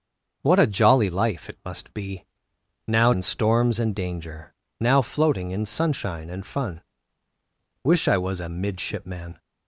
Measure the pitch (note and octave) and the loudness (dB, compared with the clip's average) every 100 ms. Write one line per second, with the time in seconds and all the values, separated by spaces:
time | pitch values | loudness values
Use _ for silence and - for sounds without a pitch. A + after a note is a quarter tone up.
0 | _ _ _ _ C3+ F#3 C3 G2 A2 C3 | _ _ _ _ 2 4 4 4 4 6
1 | G2+ F2 A2+ F2 - - F#2 F2+ - G#2+ | 2 0 -2 -2 -10 -10 -8 -8 -8 -8
2 | G2 F#2+ _ _ _ _ _ _ - A2+ | -6 -8 _ _ _ _ _ _ -2 2
3 | A#2+ F#2+ - - A2 A#2 A#2+ A2 A2+ G2 | 4 2 -2 0 2 4 2 2 0 -2
4 | F#2 F2 D#2+ D#2+ - _ _ _ A#2 C3+ | -4 -4 -8 -12 -16 _ _ _ 2 2
5 | - - D#3 G#2 F2+ F#2+ G#2+ - E3 - | 2 0 2 2 -2 -2 -2 0 0 0
6 | G2+ E2 D#2+ F#2 - D3 A#2 E2+ _ _ | -4 -6 -6 -8 -6 -4 -4 -6 _ _
7 | _ _ _ _ _ _ _ _ C#3 E3+ | _ _ _ _ _ _ _ _ 2 2
8 | - G2 F#2 F#2 E2+ E2+ G2+ F#2 - G2 | 4 2 0 -4 -4 -2 -4 -4 -6 -6
9 | F#2 F2+ E2+ E2 _ _ | -6 -8 -8 -14 _ _